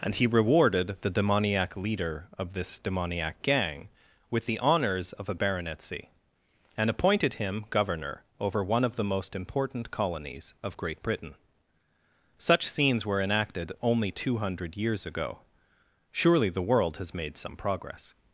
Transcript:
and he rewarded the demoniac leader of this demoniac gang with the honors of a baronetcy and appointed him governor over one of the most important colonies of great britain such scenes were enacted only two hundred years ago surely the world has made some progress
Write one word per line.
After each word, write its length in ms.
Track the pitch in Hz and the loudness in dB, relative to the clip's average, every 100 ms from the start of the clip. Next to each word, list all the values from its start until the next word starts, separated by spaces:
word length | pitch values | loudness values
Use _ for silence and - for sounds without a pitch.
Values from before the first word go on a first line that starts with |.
and 120 | 95 | -4
he 100 | - | 2
rewarded 720 | 120 113 110 160 135 92 92 98 | 4 6 6 6 6 4 0 -2
the 100 | 101 | 0
demoniac 640 | 98 101 104 104 98 90 98 | 0 2 2 2 0 0 -4
leader 500 | 104 107 85 76 85 - | -4 -2 -4 -6 -10 -8
of 160 | 90 | -6
this 260 | 95 87 - | -6 -6 -6
demoniac 640 | 101 95 87 85 80 - | -4 -2 -2 -2 -4 -4
gang 460 | - 139 87 71 - _ _ _ _ | 0 2 0 -6 -16 _ _ _ _
with 160 | 117 - | -2 -2
the 120 | 110 | 0
honors 540 | 127 165 117 92 90 | 2 4 2 -2 -4
of 160 | - 104 | -8 -8
a 60 | |
baronetcy 760 | 90 98 92 85 78 - - - _ _ _ _ _ _ - | -2 0 0 -4 -8 -8 -10 -12 _ _ _ _ _ _ 0
and 120 | 110 | 0
appointed 440 | - 185 202 139 | 4 4 4 2
him 320 | - 101 104 98 | 0 -2 -2 0
governor 540 | 107 98 82 71 - _ _ | 0 2 0 -4 -10 _ _
over 240 | 101 107 | -2 0
one 220 | 95 117 123 | 2 2 2
of 100 | 110 | 0
the 80 | |
most 320 | 101 95 - 95 | 0 0 -2 -8
important 560 | 90 139 135 120 117 | -4 -4 -2 -4 -6
colonies 600 | - 98 80 71 65 - - | -2 -2 -2 -8 -10 -14 -10
of 140 | 98 - | -10 -6
great 240 | 85 78 | -6 -4
britain 320 | - 104 78 - _ _ _ _ _ _ _ _ _ _ | -4 -4 -6 -16 _ _ _ _ _ _ _ _ _ _
such 320 | - 170 - | 2 2 2
scenes 360 | - 139 120 101 | 2 2 2 0
were 140 | 98 | 0
enacted 540 | 98 107 104 - 85 - | 2 0 0 -4 -8 -2
only 280 | 120 117 101 | 0 2 0
two 280 | - 135 117 | -2 -2 0
hundred 400 | 101 87 85 92 | -2 -4 -6 -2
years 280 | 113 107 85 | -2 -2 -4
ago 340 | 82 67 - _ _ _ _ _ _ _ | -4 -6 -6 _ _ _ _ _ _ _
surely 360 | - 170 170 104 | 2 4 6 4
the 140 | 90 | 0
world 340 | 92 123 87 - | 4 4 4 0
has 180 | 90 | -8
made 220 | 90 78 - | -6 -6 -6
some 220 | - - | -8 -4
progress 560 | 101 95 - - - - _ | -4 -4 -6 -14 -16 -18 _